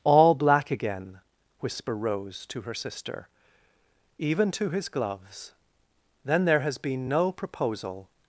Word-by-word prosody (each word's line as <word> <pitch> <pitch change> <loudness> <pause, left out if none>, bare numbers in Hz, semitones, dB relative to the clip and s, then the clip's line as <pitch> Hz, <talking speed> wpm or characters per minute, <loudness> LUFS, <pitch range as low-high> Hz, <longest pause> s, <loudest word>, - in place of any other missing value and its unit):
"All 155 +3 +9
black 145 0 +4
again," 95 -2 -5 0.4
whisper 115 - -5
Rose 100 -3 -5
to - - -7
her - - -8
sister, - - -8 0.9
"even 160 +7 +1
to 205 +2 -2
his 195 +4 -3
gloves; 100 -7 -6 0.7
then 165 +6 +2
there 155 -3 +6
has 145 -3 -2
been 130 -2 -4
no 170 +7 +2
proposal." 95 - -6
140 Hz, 130 wpm, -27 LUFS, 100-160 Hz, 0.9 s, All